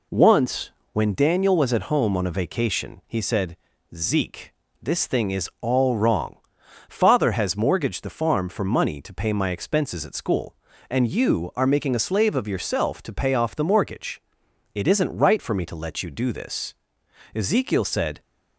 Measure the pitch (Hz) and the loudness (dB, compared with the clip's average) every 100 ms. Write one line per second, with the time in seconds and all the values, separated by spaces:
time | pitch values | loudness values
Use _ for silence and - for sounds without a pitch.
0 | _ 101 180 185 127 - - _ _ 107 | _ 4 6 6 2 -4 -12 _ _ 0
1 | 107 95 143 180 196 180 127 117 - 151 | 0 2 2 4 2 4 2 0 0 2
2 | 110 95 92 85 87 - 117 - 58 101 | 2 2 0 -2 -4 -2 -2 -2 -6 -14
3 | _ 117 - 110 90 85 _ _ _ 85 | _ -6 0 0 -2 -6 _ _ _ -8
4 | 82 151 - - - _ _ _ - 170 | -2 0 -2 -10 -20 _ _ _ -4 -4
5 | - 127 101 95 - _ 113 127 131 113 | 0 0 0 -2 -4 _ -2 2 2 2
6 | 113 95 55 50 _ _ - - - - | 2 2 -2 -10 _ _ -20 -20 -20 2
7 | 185 240 135 104 101 98 117 180 139 90 | 4 6 4 2 -2 0 0 0 -2 -4
8 | 98 - 160 113 90 - 95 135 135 73 | -10 -4 0 0 -2 -2 0 2 0 -4
9 | - - 110 104 95 90 - 151 147 82 | -10 -4 -2 0 -2 -4 -2 -2 -2 -6
10 | 73 - - 131 53 _ _ - - 131 | -8 -8 -2 -2 -2 _ _ -20 -4 0
11 | 120 175 254 98 85 - 131 143 139 120 | 0 2 2 0 -2 -2 0 2 0 -2
12 | - 196 220 147 104 95 - 262 90 - | 0 0 2 0 -4 -6 -4 -2 -2 -4
13 | - 101 135 131 117 - 156 208 156 - | -8 -2 0 0 0 -2 0 0 0 -6
14 | - - _ _ _ _ _ 104 107 202 | -12 -14 _ _ _ _ _ -2 0 2
15 | 135 85 147 214 - 101 87 82 80 - | 0 2 2 2 0 -4 -4 -6 -6 -6
16 | 87 71 123 71 50 - - _ _ _ | -8 -4 -4 -4 -8 -8 -10 _ _ _
17 | _ _ - 110 98 220 262 147 101 104 | _ _ -10 -6 0 0 2 0 0 -2
18 | 80 76 _ _ _ | -2 -6 _ _ _